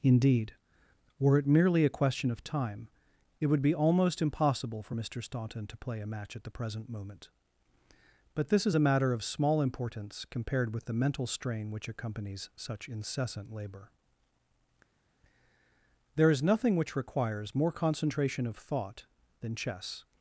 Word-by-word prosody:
Indeed, 125 -3 +6 0.7
were 140 +1 +7
it 145 - +1
merely 165 +2 +6
a - - +5
question 130 -2 +1
of 115 - -8
time 115 -7 -4 0.5
it 150 - +1
would 150 -1 +3
be 145 +3 +5
almost 175 +2 +3
impossible 135 -7 0
for 110 - -8
Mister 115 +1 -5
Staunton 115 -3 -8
to 115 - -13
play 115 -2 -7
a 105 - -8
match 105 +2 -8
at 110 - -13
the 115 - -10
present 110 +1 -7
moment; 100 -4 -12 1.0
but 150 -1 -2
this 205 0 +4
is 205 -7 +3
a 155 -2 +5
matter 135 -2 +4
of 110 -3 -5
small 150 +1 +2
importance 115 -6 -5
compared 120 -1 -2
with 115 0 -5
the 120 - -7
mental 130 +3 0
strain 110 -2 -4
which 110 0 -8
accompanies 105 -3 -8
such 110 +2 -9
incessant 110 -1 -6
labor. 105 -2 -11 2.3
There 160 0 +8
is 150 -3 +3
nothing 215 +4 +4
which 160 -3 -1
requires 115 -6 -3
more 155 +5 +3
concentration 150 -5 0
of 115 -3 -6
thought - - -6 0.3
than 115 -1 -6
chess. - - -6
125 Hz, 155 wpm, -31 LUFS, 110-145 Hz, 2.3 s, There